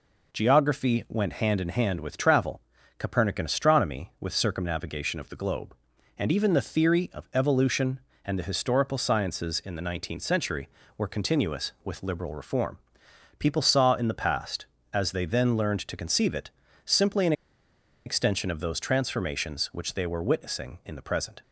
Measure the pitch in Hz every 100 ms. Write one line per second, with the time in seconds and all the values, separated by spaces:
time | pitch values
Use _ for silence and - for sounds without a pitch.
0 | _ _ _ - 110 143 143 135 131 117
1 | - 113 95 - 110 101 87 113 110 87
2 | 76 - - 143 80 - _ _ _ _
3 | - - 107 98 80 - 151 156 85 67
4 | 82 _ 92 - 110 95 87 80 82 76
5 | 71 82 73 - 98 73 - - _ _
6 | _ - 104 190 208 160 - - 160 170
7 | 175 - - 127 135 131 135 - 131 131
8 | _ _ - 95 85 92 - 127 135 135
9 | - 110 95 - 85 78 - 82 87 87
10 | - 80 - 180 - 76 67 _ - -
11 | 104 107 - 160 92 69 - _ 101 82
12 | 95 87 85 76 - 127 92 - _ _
13 | - - - _ 147 156 - 143 127 123
14 | 117 - 87 69 - - - _ _ 104
15 | 95 95 87 120 123 113 104 101 - -
16 | 82 - 214 76 - _ _ _ - -
17 | 202 208 180 156 _ _ _ _ _ _
18 | - - 113 95 95 82 85 76 - 131
19 | 127 117 87 71 78 71 - 87 - -
20 | 87 85 92 156 - - 64 - - 76
21 | - 87 - - _